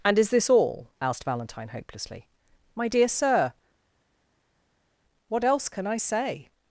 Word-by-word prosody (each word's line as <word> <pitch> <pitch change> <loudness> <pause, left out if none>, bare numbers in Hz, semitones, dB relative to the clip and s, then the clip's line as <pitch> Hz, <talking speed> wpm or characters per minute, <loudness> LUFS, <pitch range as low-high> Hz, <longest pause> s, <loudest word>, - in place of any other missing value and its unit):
"And 205 +1 +4
is 220 -2 +4
this 240 -2 +3
all?" 180 - +3
asked 130 -2 -3
Valentine 120 -3 -7
hopelessly. 120 +1 -12 0.5
"My 235 +1 -2
dear 240 +1 +4
sir, 265 +1 +2 1.7
what 230 +1 -3
else 270 +2 +2
can 190 -1 -8
I 220 +2 -3
say?" 225 +3 -4
220 Hz, 135 wpm, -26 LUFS, -, 1.7 s, And